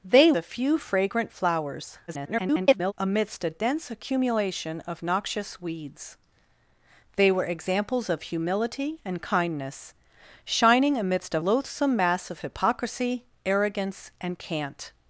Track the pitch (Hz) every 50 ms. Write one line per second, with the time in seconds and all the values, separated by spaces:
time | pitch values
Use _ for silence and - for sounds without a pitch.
0 | - 185 240 262 311 339 277 170 160 - - 233 247 277 311 311 - - - 190
1 | 196 196 - 233 226 - - - 190 175 170 160 151 143 135 135 - - - -
2 | _ - 160 143 139 - 208 226 185 190 294 196 190 185 269 196 175 190 - -
3 | 196 190 196 214 214 - - - - 165 160 - 214 240 285 320 - - 226 -
4 | - - 269 262 254 247 233 220 202 190 180 - - 160 160 165 - - 170 -
5 | 170 170 180 202 202 - - 214 202 - - - 175 170 165 160 151 139 - -
6 | - - - _ _ _ _ _ _ _ _ _ _ _ _ _ _ _ - -
7 | _ _ _ - 196 190 185 185 143 151 175 165 - - 185 196 208 - 254 247
8 | 214 - 170 151 - - 175 165 165 170 190 208 226 233 - - 269 294 320 -
9 | _ 196 185 170 - - 214 180 175 175 160 147 135 135 - - - - _ _
10 | _ _ _ _ - - - - _ - - - 240 226 240 254 269 294 285 247
11 | 196 185 185 180 - - - 160 160 185 220 269 269 - - - 294 277 254 214
12 | 185 175 175 185 - - 175 - - 143 _ - - 208 247 - - - - -
13 | 254 247 247 240 - _ _ _ _ 190 196 202 202 208 202 208 196 196 185 -
14 | - - _ _ - 180 180 - - - 170 151 147 139 139 - - - _ _
15 | _